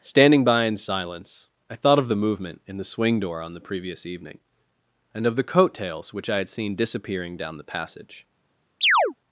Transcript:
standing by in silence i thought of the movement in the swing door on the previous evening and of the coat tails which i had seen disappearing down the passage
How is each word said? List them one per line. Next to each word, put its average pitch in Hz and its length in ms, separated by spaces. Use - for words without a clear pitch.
standing 143 400
by 117 220
in 110 120
silence 87 680
i 117 60
thought 143 240
of 131 80
the 113 80
movement 95 500
in 98 120
the 98 60
swing 113 360
door 85 220
on 82 120
the 87 60
previous 90 460
evening 87 340
and 113 140
of 113 80
the 127 80
coat 180 320
tails 85 400
which 101 160
i 101 80
had 98 100
seen 104 260
disappearing 95 640
down 80 220
the 73 60
passage - 640